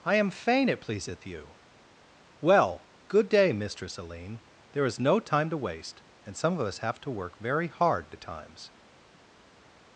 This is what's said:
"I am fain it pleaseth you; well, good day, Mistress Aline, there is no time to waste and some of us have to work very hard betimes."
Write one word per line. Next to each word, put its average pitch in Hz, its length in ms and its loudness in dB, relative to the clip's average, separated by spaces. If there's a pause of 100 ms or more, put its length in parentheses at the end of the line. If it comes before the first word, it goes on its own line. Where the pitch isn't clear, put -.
"I 185 120 2
am 202 160 2
fain 247 380 2
it 131 120 0
pleaseth 98 440 -8
you; 80 320 -12 (800)
well, 143 500 4 (180)
good 208 220 4
day, 196 240 6
Mistress 101 440 -6
Aline, 90 440 -12 (300)
there 143 140 0
is 117 140 -2
no 147 200 4
time 156 320 0
to 165 60 -4
waste 87 460 -8 (220)
and 101 100 -12
some 165 180 0
of 175 60 -4
us 107 200 -2
have 113 220 -4
to 143 100 -8
work 92 260 -8
very 143 300 -2
hard 135 420 0
betimes." - 640 -16 (1200)